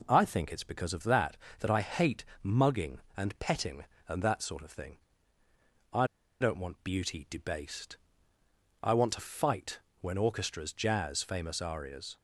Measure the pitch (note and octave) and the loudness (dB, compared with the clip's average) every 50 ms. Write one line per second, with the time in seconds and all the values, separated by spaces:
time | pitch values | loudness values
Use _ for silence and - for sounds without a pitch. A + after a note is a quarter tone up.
0 | - - B2 E3 G#3 - - F#2+ D#2 - E2 - - - - - F2+ E2+ F#2 E2 | 4 6 6 6 6 6 0 -2 -2 -2 -6 -10 -8 -10 -6 -4 -4 -4 -4 -4
1 | E2 A2 B2 A#2+ E2+ C#2+ - - - - - - - G#2+ A2 G#2+ G2 - - - | 2 2 4 4 4 0 -4 -12 -20 -20 -10 -4 0 2 2 2 2 -2 2 2
2 | F3 D3+ - - - - - - - F#2+ G#2+ B2 C3+ C#3+ C3+ G#2+ E2 C#2+ C2 - | 2 2 2 -2 -8 -16 -18 -6 -2 2 4 6 6 6 4 2 -2 -2 -6 -12
3 | - - - - G2 G2+ - _ - - E3 - - D#2+ C#2 C#2+ C#2 _ _ _ | -16 -12 -6 -4 -4 -4 -4 _ 0 0 0 0 0 -6 -6 -8 -14 _ _ _
4 | _ - E2 F2+ F#2 A2 A2 - - - E2+ - D2 D2 - - C#2+ C2+ D2 _ | _ -6 -4 0 2 2 2 0 -2 -6 -6 -8 -10 -12 -12 -12 -12 -12 -14 _
5 | _ _ _ _ _ _ _ _ _ _ _ _ _ _ _ _ _ _ - A#2+ | _ _ _ _ _ _ _ _ _ _ _ _ _ _ _ _ _ _ 2 2
6 | B2+ - _ _ _ _ _ _ B2+ A2+ - F2+ F#2 F2+ E2+ _ _ F#2 F#2 F#2+ | 2 2 _ _ _ _ _ _ 2 2 2 0 -4 -6 -6 _ _ -2 0 0
7 | F2 - - D#2+ C#2+ _ - D#2+ - - E2 D2+ D2 - - - - _ - _ | 0 -2 -4 -6 -10 _ -10 -6 -4 -4 -4 -4 -4 -8 -10 -12 -12 _ -16 _
8 | _ _ _ _ _ _ _ _ _ _ _ _ _ _ _ _ - G#2 A2+ A#2 | _ _ _ _ _ _ _ _ _ _ _ _ _ _ _ _ 2 4 6 6
9 | B2 A2+ - - - - - - - D3 A#2+ F#2 - - - - _ _ _ _ | 6 4 2 -4 -8 -12 -2 2 2 2 2 0 -4 -10 -12 -12 _ _ _ _
10 | - F2+ F#2 F#2+ G#2+ A2+ A2 - G2 - - E2 D2+ D2+ - - - A2 A2 G#2+ | -6 -2 0 2 2 2 2 0 -4 -4 -4 -6 -8 -8 -6 -2 0 2 2 2
11 | E2 D2 C#2+ - - - F#2+ F#2 E2 E2 D#2+ - F2+ E2 D#2+ D#2 C#2+ C2+ C#2 C2+ | 0 -2 -4 -6 -4 -2 -4 -4 -4 -4 -4 -4 -4 -4 -4 -4 -6 -8 -10 -10
12 | - - - _ | -12 -12 -14 _